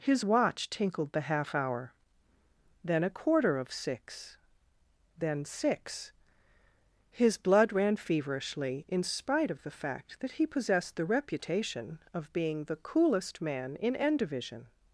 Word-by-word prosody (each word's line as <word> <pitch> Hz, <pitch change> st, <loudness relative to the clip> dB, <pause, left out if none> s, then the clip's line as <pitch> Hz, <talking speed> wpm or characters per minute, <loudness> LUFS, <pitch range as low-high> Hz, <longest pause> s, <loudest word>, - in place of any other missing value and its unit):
His 270 Hz, -5 st, +3 dB
watch 225 Hz, +2 st, +4 dB
tinkled 180 Hz, -8 st, -2 dB
the 155 Hz, -2 st, -2 dB
half 150 Hz, -2 st, -1 dB
hour. 125 Hz, -3 st, -2 dB, 0.9 s
Then 170 Hz, -1 st, +2 dB
a 185 Hz, -, +1 dB
quarter 315 Hz, -, +3 dB
of 130 Hz, -1 st, -5 dB
six. -, -, -7 dB, 0.8 s
Then 150 Hz, -3 st, -2 dB
six. 310 Hz, -, -3 dB, 1.0 s
His 230 Hz, -5 st, +5 dB
blood 205 Hz, +4 st, +6 dB
ran 205 Hz, +2 st, +3 dB
feverishly, 140 Hz, -4 st, -3 dB
in 180 Hz, 0 st, 0 dB
spite 295 Hz, -, +1 dB
of -, -, -10 dB
the -, -, -8 dB
fact -, -, -8 dB
that 260 Hz, -1 st, -4 dB
he 315 Hz, -, +2 dB
possessed 210 Hz, -12 st, 0 dB
the 170 Hz, -, -1 dB
reputation 170 Hz, -, -2 dB
of 165 Hz, -3 st, -7 dB
being 155 Hz, -3 st, -2 dB
the 160 Hz, +1 st, -5 dB
coolest 215 Hz, -, +2 dB
man 140 Hz, -3 st, -4 dB
in 235 Hz, +7 st, 0 dB
N 290 Hz, +2 st, +2 dB
Division. 125 Hz, -, -4 dB
175 Hz, 140 wpm, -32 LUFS, 145-230 Hz, 1.0 s, blood